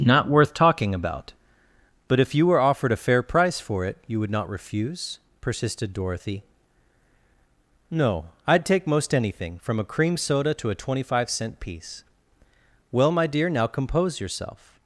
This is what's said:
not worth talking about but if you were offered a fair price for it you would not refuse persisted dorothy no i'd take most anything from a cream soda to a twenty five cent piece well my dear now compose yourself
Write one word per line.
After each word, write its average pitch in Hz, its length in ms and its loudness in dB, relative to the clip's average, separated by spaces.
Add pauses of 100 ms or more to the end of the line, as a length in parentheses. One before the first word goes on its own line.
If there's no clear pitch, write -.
not 131 240 4
worth 147 280 4
talking 135 400 2
about 85 380 -8 (720)
but 127 120 4
if 131 140 2
you 156 140 4
were 175 120 4
offered 135 320 2
a 107 60 2
fair 123 240 2
price 175 380 0
for 92 260 -4
it - 220 -8
you 110 120 -4
would 104 120 -2
not 104 180 -2
refuse 107 720 -6 (220)
persisted 113 520 -6
dorothy 95 500 -6 (1500)
no 104 400 0 (160)
i'd 170 180 4
take 185 220 2
most 147 260 2
anything 95 460 -2
from 113 200 -2
a 107 40 -2
cream 165 340 0
soda 147 380 0
to 113 160 -4
a 95 40 -2
twenty 131 280 -4
five 123 260 -2
cent 113 300 -6
piece - 440 -14 (880)
well 135 200 4
my 165 160 2
dear 151 220 0
now 120 180 2
compose 156 520 -2
yourself - 540 -10 (120)